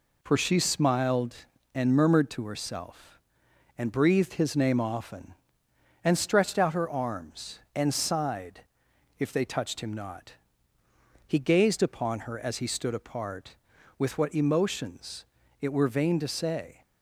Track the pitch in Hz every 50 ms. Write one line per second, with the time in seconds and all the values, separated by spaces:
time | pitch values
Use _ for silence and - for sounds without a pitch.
0 | _ _ _ _ _ - 147 135 - - 180 175 - - - - 151 135 123 127
1 | 131 127 127 123 123 120 - - - _ _ _ _ _ _ 135 127 127 127 143
2 | 151 165 165 160 147 - - - 110 104 104 - - - 113 87 87 - - -
3 | - - - _ _ _ _ _ _ _ _ _ _ _ _ - 120 113 98 131
4 | 143 165 185 196 180 - - - 160 143 - 147 135 131 127 123 113 110 113 117
5 | - - - 92 - - 92 _ _ _ _ _ _ _ _ _ _ _ _ _
6 | _ 170 180 - - - - 208 185 - - 208 185 165 156 175 170 - 143 135
7 | 127 120 107 90 82 76 - - - - - - _ _ _ 143 147 147 135 -
8 | - - 175 156 151 139 117 98 92 87 _ - _ _ _ _ _ _ _ _
9 | _ _ _ _ 139 - - 139 131 - - 139 113 - - - 123 110 104 110
10 | 101 95 90 90 _ - - _ _ _ _ _ _ _ _ _ _ _ _ _
11 | _ _ _ _ _ _ - 151 131 - 165 180 208 220 190 - 196 - - -
12 | 127 113 113 107 - 120 117 110 - 123 113 - 127 113 - - - 123 117 113
13 | _ - - 120 110 101 95 92 - - - _ _ _ _ _ - - _ _
14 | 139 127 - - 151 147 - 151 147 143 147 165 - 135 - - 131 98 87 -
15 | - - - - - _ _ _ _ _ _ _ - 139 143 143 143 131 113 143
16 | 147 170 175 160 151 135 - - 170 160 165 143 85 - - _ _ _ _ _